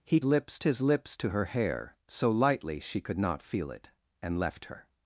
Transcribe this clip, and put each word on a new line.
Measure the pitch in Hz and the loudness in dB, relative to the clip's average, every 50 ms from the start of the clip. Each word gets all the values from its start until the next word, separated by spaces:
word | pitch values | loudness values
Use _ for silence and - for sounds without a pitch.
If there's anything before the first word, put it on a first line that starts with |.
| _ | _
He | - 160 160 - | 4 2 4 6
lips | 135 147 147 - - - - | 4 4 4 2 -2 -12 -2
his | - 156 127 117 | 0 0 0 2
lips | 131 139 147 143 _ - - | 4 4 2 2 _ -8 -8
to | - - 104 | -4 -2 0
her | 92 104 98 | 0 0 0
hair, | 90 - 120 113 87 65 58 57 - _ _ _ | 0 0 0 0 0 0 -4 -6 -12 _ _ _
so | _ - - 135 117 | _ -4 0 2 2
lightly | 110 113 127 143 139 - - 80 78 71 | 4 4 4 2 2 0 -2 -6 -6 -6
she | - - - 101 | -8 -4 -6 -4
could | - - 90 90 | -4 -2 -2 0
not | 98 90 80 69 | 0 0 -2 -4
feel | - - - 101 78 69 | -6 -4 -4 -4 -4 -4
it, | 58 50 - - _ _ _ _ _ _ | -8 -12 -16 -20 _ _ _ _ _ _
and | - 87 87 87 | -6 -4 -2 -2
left | 90 78 - - - | -2 -2 -4 -8 -14
her. | - - - - _ _ _ _ | -14 -14 -16 -16 _ _ _ _